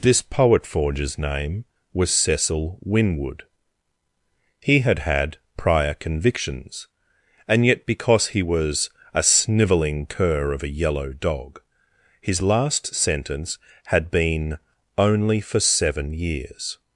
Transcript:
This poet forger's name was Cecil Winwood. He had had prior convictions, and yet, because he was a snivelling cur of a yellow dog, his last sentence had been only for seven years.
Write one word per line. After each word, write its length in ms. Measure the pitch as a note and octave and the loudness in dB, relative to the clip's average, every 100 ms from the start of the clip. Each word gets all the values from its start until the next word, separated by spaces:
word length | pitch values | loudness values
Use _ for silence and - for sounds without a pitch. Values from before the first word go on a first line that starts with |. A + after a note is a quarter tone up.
This 220 | B2 B2 | 4 2
poet 420 | - - B2+ G#2 | 0 2 6 6
forger's 540 | - E2+ D2 C#2+ C#2+ - | 2 -2 -2 -2 -4 -4
name 460 | D2 C#2+ D2 G2 - _ _ | -6 -4 -6 -8 -10 _ _
was 160 | F2+ F2+ | -2 0
Cecil 720 | - - D#2 - D#2 D#2+ F2+ | 2 0 0 0 -2 -4 -8
Winwood. 640 | - G#2+ G#2+ D#2 C2+ B1+ - _ _ _ _ _ _ _ _ _ _ _ | 0 2 2 0 -6 -8 -20 _ _ _ _ _ _ _ _ _ _ _
He 200 | - C#3+ | 2 2
had 200 | B2 E2 | 4 0
had 380 | D#2+ C#2+ D2 - _ - | 0 -2 -2 -8 _ -4
prior 360 | F#2 D#2+ D2 | 2 2 0
convictions, 960 | D2 D#2+ D#2 A2+ - - C2 - - - _ _ _ _ _ - | -4 -6 0 0 -2 -8 -10 -12 -18 -18 _ _ _ _ _ 0
and 200 | A2+ A#2+ | 2 4
yet, 180 | - | 2
because 420 | - A2+ - A2 - | -2 -4 4 4 4
he 140 | G#2 | -2
was 480 | F2 E2 D#2 C#2+ - _ _ | 0 0 0 -2 -6 _ _
a 80 | D#2 | 0
snivelling 840 | - - - A2 G2+ F2+ D2+ D2 D2 | 2 2 2 2 4 4 2 -2 -6
cur 460 | - F2+ D2+ C#2+ | -2 0 0 -2
of 100 | C#2 | -4
a 100 | D2 | -6
yellow 400 | C#2+ D#2+ D2 C#2 | -2 -2 -2 -6
dog, 460 | C2 F2 C#2+ C2 - _ _ _ _ _ _ | -4 -4 -4 -8 -20 _ _ _ _ _ _
his 220 | - F#2 | -4 0
last 540 | F#2+ A2 C#3+ - - | 2 2 0 -4 -6
sentence 640 | - - D2+ - C#2+ E2 - _ - | -4 -2 -2 -4 -8 -6 -12 _ -20
had 240 | - F2+ E2 | 0 0 2
been 480 | F2 E2 D#2+ D#2 D2+ _ _ _ - | 0 0 0 -2 -6 _ _ _ 0
only 420 | G2+ G#2+ G#2+ G#2+ | 2 2 2 0
for 200 | - A2 | 0 0
seven 540 | - - E2 D2 C#2+ | 0 0 0 -2 -6
years. 680 | D#2+ E2+ D2 - - - - _ | -4 -4 -4 -8 -12 -12 -12 _